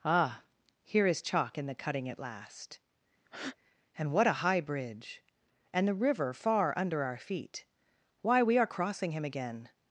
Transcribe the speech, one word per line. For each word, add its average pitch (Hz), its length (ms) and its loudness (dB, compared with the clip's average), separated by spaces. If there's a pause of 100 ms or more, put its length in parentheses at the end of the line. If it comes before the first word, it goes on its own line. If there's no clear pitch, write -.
Ah, 156 380 2 (420)
here 208 220 2
is 175 160 2
chalk 147 380 -2
in 139 80 -4
the 135 80 -6
cutting 139 340 -4
at 123 100 -8
last. 113 600 -12 (1160)
And 151 160 -2
what 202 140 4
a 208 160 2
high 180 180 2
bridge. 127 640 -6 (500)
And 190 160 2
the 202 60 2
river 190 400 0
far 208 420 2
under 165 280 0
our 123 140 -4
feet. - 460 -8 (580)
Why 247 200 4
we 233 160 6
are 233 80 6
crossing 190 460 -4
him 156 120 -2
again! 123 480 -6 (200)